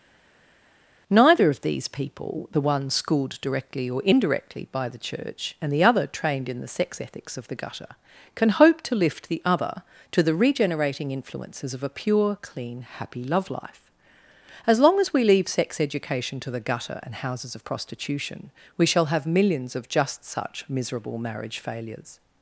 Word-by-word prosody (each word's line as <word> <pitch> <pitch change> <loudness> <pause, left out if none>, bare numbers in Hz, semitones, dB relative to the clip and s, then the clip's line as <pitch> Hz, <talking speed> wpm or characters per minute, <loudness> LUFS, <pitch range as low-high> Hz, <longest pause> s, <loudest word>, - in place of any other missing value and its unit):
Neither 235 - +8
of 140 - -4
these 75 -4 -2
people - - -8
the 150 - +2
one 140 -1 0
schooled 135 0 0
directly 135 -1 -4
or 130 +2 -2
indirectly 195 +7 +2
by - - -3
the - - -15
church - - -7
and 150 -3 -3
the 155 +5 +3
other 235 +6 +6
trained 135 -5 -3
in 125 -1 -6
the - - -10
sex - - -4
ethics - - -11
of - - -12
the - - -8
gutter - - -11 0.4
can 225 -1 +4
hope 315 +7 +8
to 250 - -2
lift 170 -9 0
the 165 - -4
other 180 0 0 0.3
to 175 - +5
the 160 -1 +2
regenerating 160 - +1
influences 135 0 -9
of 130 - -10
a 140 - -2
pure, 210 +1 +1
clean, 125 -9 -11
happy 125 +1 -11
love 185 +7 -1
life. - - -10 0.8
As 230 0 +5
long 330 +8 +7
as 385 - 0
we 265 -5 +3
leave 195 -3 +5
sex 170 -1 -1
education 135 -3 -3
to 125 0 -8
the 125 - -4
gutter 120 +1 -5
and 115 -5 -12
houses 125 0 -7
of - - -19
prostitution, 160 +7 -7 0.2
we 170 - +4
shall 170 -1 +4
have 160 0 -1
millions 165 -8 +1
of 130 -3 -7
just - - -1
such - - -7
miserable 125 -3 -5
marriage 110 -1 -7
failures. 115 -1 -11
145 Hz, 175 wpm, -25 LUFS, 130-190 Hz, 0.8 s, Neither